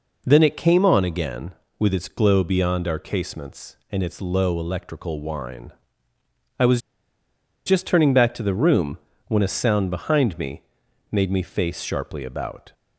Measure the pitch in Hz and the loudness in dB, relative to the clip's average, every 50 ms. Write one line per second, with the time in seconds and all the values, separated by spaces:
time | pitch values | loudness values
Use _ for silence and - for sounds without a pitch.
0 | _ _ _ _ _ 123 135 160 160 147 - - - 170 175 180 196 190 135 101 | _ _ _ _ _ 4 6 6 6 4 0 0 2 2 4 4 4 4 4 4
1 | 92 90 80 85 80 69 60 60 67 90 - _ _ _ _ _ 107 101 90 90 | 2 0 -2 -4 -6 -6 -6 -8 -10 -12 -14 _ _ _ _ _ 0 0 0 0
2 | - - _ - 110 101 98 95 90 82 92 90 90 90 90 90 87 85 80 78 | -4 -8 _ 2 2 4 4 4 2 2 0 0 0 0 -2 -2 -2 -4 -6 -6
3 | - - - 95 85 - - 82 71 67 - - - - - _ _ _ - 95 | -6 -4 -4 -4 -4 -6 -10 -12 -12 -12 -14 -18 -20 -20 -20 _ _ _ -4 -4
4 | 92 85 - - 98 90 90 95 95 92 87 82 82 85 90 90 - - 85 80 | -4 -4 -6 -8 -6 -2 0 0 0 0 0 -2 -4 -4 -6 -6 -8 -12 -16 -10
5 | - 85 78 76 76 78 78 73 65 62 64 60 58 - - _ _ _ _ _ | -6 -6 -6 -6 -6 -6 -6 -6 -8 -10 -12 -12 -14 -18 -18 _ _ _ _ _
6 | _ _ _ _ _ _ _ _ _ _ _ - 131 123 127 120 - _ _ _ | _ _ _ _ _ _ _ _ _ _ _ 0 2 2 2 0 -2 _ _ _
7 | _ _ _ _ _ _ _ _ _ _ _ _ _ - 190 180 - - - 170 | _ _ _ _ _ _ _ _ _ _ _ _ _ 0 0 0 0 0 2 4
8 | 156 143 131 127 120 117 - - 110 101 92 98 135 175 147 101 80 71 73 - | 4 4 6 4 4 2 0 -4 -4 -2 0 2 2 2 2 2 0 -2 -6 -10
9 | _ _ _ _ _ _ 110 107 101 - - - - 120 107 104 98 90 90 87 | _ _ _ _ _ _ 0 0 0 0 -2 -2 0 0 2 2 0 -2 -4 -6
10 | - - 151 147 135 107 82 80 80 67 71 - _ _ _ _ _ _ _ _ | -2 0 0 2 2 0 -2 -4 -6 -6 -8 -12 _ _ _ _ _ _ _ _
11 | _ _ - 101 98 90 98 95 90 - - 107 90 85 80 - - - 92 71 | _ _ -2 -2 0 0 0 -2 -2 -2 -4 -4 -2 -2 -4 -8 -8 -6 -6 -6
12 | 67 _ - 73 65 64 64 69 65 53 - - _ - _ _ _ _ _ | -6 _ -8 -10 -10 -8 -8 -8 -8 -8 -10 -12 _ -20 _ _ _ _ _